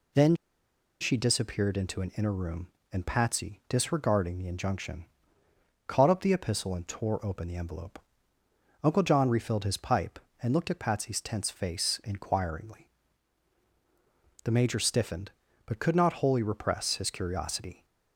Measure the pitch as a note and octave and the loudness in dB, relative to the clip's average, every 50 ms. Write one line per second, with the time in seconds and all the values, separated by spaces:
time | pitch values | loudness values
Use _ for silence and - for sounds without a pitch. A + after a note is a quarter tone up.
0 | _ _ _ C#3 D3 D#3 E3+ - _ _ _ _ _ _ _ _ _ _ _ _ | _ _ _ 6 8 8 6 4 _ _ _ _ _ _ _ _ _ _ _ _
1 | - - C#3 A#2 A#2+ B2 - - A2 - - - G2+ G2+ F#2+ G2 F#2+ - - - | -2 -2 0 2 2 0 2 0 -2 -4 0 0 0 2 2 0 -2 -2 -4 -4
2 | F#2 F2 - - G#2+ G#2 G2+ F#2+ F#2 E2 E2+ F2 F2 - _ _ _ _ - F#2 | -4 -4 -2 -2 -2 0 0 -2 -4 -4 -4 -6 -8 -10 _ _ _ _ -6 -4
3 | F2 - - B2 A#2 A#2 - - - - G#2 _ _ _ - B2+ - - E3+ D#3 | -4 0 0 2 2 2 0 -4 -6 -8 -12 _ _ _ -2 -2 0 0 -4 0
4 | - B2 G#2+ G#2 F2+ F2 F2 F2+ F2+ F2+ F2 F2 - G2 G2 F#2 - - D#2 D#2+ | 2 4 4 4 2 0 -4 -4 -4 -6 -4 -4 -2 -2 -2 -4 -6 -10 -10 -12
5 | E2+ _ _ _ _ _ _ _ _ _ _ _ _ _ _ _ _ - - - | -14 _ _ _ _ _ _ _ _ _ _ _ _ _ _ _ _ -2 4 6
6 | C3+ D#3 F#3 F#3 - G3 F#3+ F3 - - G#2 - - G2 F#2 F2 E2+ - - - | 6 6 6 4 2 0 0 0 0 -2 -2 -2 -2 -4 -4 -4 -6 -8 -8 -4
7 | A2+ G#2+ A2 - - G#2 F#2+ - F#2 E2+ F2 F2 F2 E2+ D#2 E2+ F2+ G2 _ - | -2 -2 -2 -2 -2 -4 -4 -4 -6 -6 -6 -6 -6 -6 -8 -10 -10 -12 _ -18
8 | _ _ _ _ _ _ _ _ _ _ _ _ _ _ _ _ - D3+ D#3 G3 | _ _ _ _ _ _ _ _ _ _ _ _ _ _ _ _ 2 2 4 4
9 | F#3 - D#3 C#3 C3+ B2+ A#2 A2 - - A2+ G#2 - G2+ - - - - B2+ G#2 | 4 6 6 6 6 4 2 2 2 0 -2 0 0 -2 -2 -2 0 2 2 2
10 | E2+ - _ - _ _ _ _ - A#2 C3 E3+ E3 - F3 - - A#2+ G#2+ G2 | 2 -4 _ -18 _ _ _ _ -2 0 0 0 0 -2 -6 -4 0 -2 -2 -2
11 | - - G2+ - _ - - G#2 F#2 - - - G2+ F2+ E2+ F2+ - - - - | -4 -6 -8 -8 _ -4 -6 -4 -4 -6 -6 -4 -6 -6 -4 -4 -2 -2 -4 -4
12 | - A2 G2+ G2 - - F#2 F#2+ F#2 E2+ D#2 D2 - A2 G#2+ - - _ _ _ | -6 -8 -8 -8 -2 -2 0 0 0 -2 -4 -8 -10 -14 -18 -18 -20 _ _ _
13 | _ _ _ _ _ _ _ _ _ _ _ _ _ _ _ _ _ _ _ _ | _ _ _ _ _ _ _ _ _ _ _ _ _ _ _ _ _ _ _ _
14 | _ _ _ _ _ _ _ - _ A#2+ A2+ A#2+ B2 A#2+ - A2 - - - B2 | _ _ _ _ _ _ _ -6 _ 2 4 4 4 4 2 0 -2 0 0 0
15 | A2 - - F2 G2+ - _ _ _ _ _ _ _ - A2+ - - E3+ D#3+ F3+ | -2 -2 -6 -8 -10 -12 _ _ _ _ _ _ _ -8 -6 -2 0 2 4 4
16 | F3 E3+ - - - C3+ C3 B2 G#2+ G#2 G#2+ - - G2+ F2 - - - - - | 2 2 2 2 2 2 2 2 0 -2 -4 -2 -2 -2 -2 -2 -2 -6 -4 -4
17 | F#2+ - - - F#2+ F2 F2+ F2 D#2+ E2 - - - F2+ E2+ _ _ _ _ _ | -6 -8 -6 -4 -4 -4 -2 -4 -4 -4 -8 -8 -8 -12 -16 _ _ _ _ _
18 | _ _ _ | _ _ _